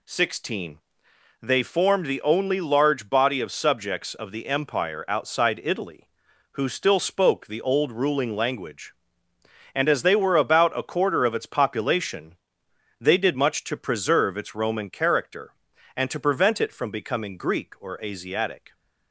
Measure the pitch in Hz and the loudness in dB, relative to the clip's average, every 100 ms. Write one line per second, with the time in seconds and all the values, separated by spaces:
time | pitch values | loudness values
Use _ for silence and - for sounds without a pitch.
0 | - - 175 - - 107 85 76 _ _ | -10 -2 -2 -2 -8 -6 -6 -12 _ _
1 | _ _ _ _ 113 131 120 170 190 196 | _ _ _ _ 0 0 0 0 2 2
2 | 147 135 147 175 196 190 160 143 151 139 | 0 -2 2 2 2 -4 2 4 4 2
3 | 104 131 135 139 107 - 156 123 101 90 | 0 4 4 2 -4 -2 0 0 -4 -6
4 | - - 104 107 - 143 147 107 82 78 | -8 -12 -10 -10 -4 -6 -2 -4 -4 -6
5 | 80 104 - - 117 110 147 190 92 80 | -4 -4 -4 -2 0 0 -4 -4 -6 -14
6 | _ _ _ _ _ - 135 - 196 190 | _ _ _ _ _ -4 -4 0 2 2
7 | - - 185 139 - 107 131 139 147 113 | 0 2 2 2 -6 -6 0 0 0 -2
8 | 143 143 123 104 120 120 82 73 - _ | 0 0 -2 0 -2 -2 -10 -14 -20 _
9 | _ _ _ _ _ _ - 135 135 139 | _ _ _ _ _ _ -8 0 2 4
10 | 160 208 190 170 123 160 170 120 - 175 | 4 4 4 2 4 4 4 0 -4 0
11 | 190 165 123 113 - - 135 117 110 180 | 0 2 2 0 -4 0 2 2 0 0
12 | - 82 80 - _ _ _ _ _ _ | -2 -10 -14 -20 _ _ _ _ _ _
13 | 123 185 185 131 143 - - 147 - 113 | 4 6 4 2 0 0 -6 -6 -4 -2
14 | 113 165 104 92 104 107 110 110 101 - | 2 2 2 -2 -8 -4 -2 -2 -6 -2
15 | 165 147 - 80 69 _ _ _ - - | 0 0 -2 -16 -16 _ _ _ -14 -6
16 | 131 147 147 135 196 220 151 - 110 107 | -6 -2 -2 2 2 2 -4 -4 -6 -6
17 | - 120 104 92 147 196 92 - 98 92 | -6 -6 -6 -6 -4 -4 -6 -14 -12 -8
18 | 107 98 90 98 104 67 - _ _ _ | -8 -8 -8 -4 -4 -6 -18 _ _ _
19 | _ | _